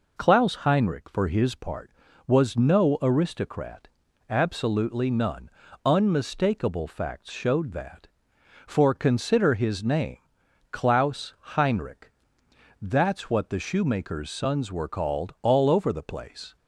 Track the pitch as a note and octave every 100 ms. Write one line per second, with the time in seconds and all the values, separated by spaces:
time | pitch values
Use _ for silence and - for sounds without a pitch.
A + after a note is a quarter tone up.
0 | _ - - G#3+ A#3+ - C#3+ C#3+ G#2 C#2+
1 | - - F#2 G2 B2+ - - C2+ - _
2 | _ _ - C3+ B2+ A#2+ B2+ F#3+ E3 C#3+
3 | C3 C3 F3 - G#2 - B1 A#1 - _
4 | _ _ - A2+ F3 - A#2+ G#2+ A2 A#2+
5 | B2+ A#2 A2 C2+ C2 _ - - C3 F3
6 | G#3 D#3 B2 - F#3+ A3 A2 E2+ D#2 -
7 | D#2+ B1+ - - B2 D3 D3 E2 C2+ -
8 | - _ _ _ _ - - - C#3 B2+
9 | C#3+ A#2+ - A3+ F#3 G#2 A2+ G2 A2 D#3
10 | F2+ B1 _ _ _ _ _ - B2 B2
11 | C#3+ C#3 - _ - - C#3+ G#2+ C#2 -
12 | - _ _ _ _ _ _ _ G2 C3
13 | F#3 F#3+ - A2 F#2+ G2 - F#3+ F3 G#2
14 | - D#2 D2+ - C3+ C#3+ A2 F2 D#2 -
15 | D2+ D2 F2+ - A2+ C3+ C#3 F3+ C#3+ F#2
16 | - - A#1+ - - _